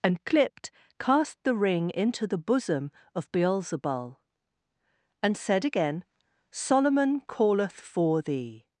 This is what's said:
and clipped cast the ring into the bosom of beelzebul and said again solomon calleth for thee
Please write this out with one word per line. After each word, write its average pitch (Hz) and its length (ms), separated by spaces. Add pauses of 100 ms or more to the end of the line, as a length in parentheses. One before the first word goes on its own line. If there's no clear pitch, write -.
and 180 220
clipped - 460 (280)
cast - 440
the 254 120
ring 180 380
into 220 340
the 190 100
bosom 160 540 (220)
of - 180
beelzebul 160 840 (1040)
and 208 160
said 190 260
again 170 400 (460)
solomon 277 760
calleth 202 520
for 160 440
thee 120 420 (160)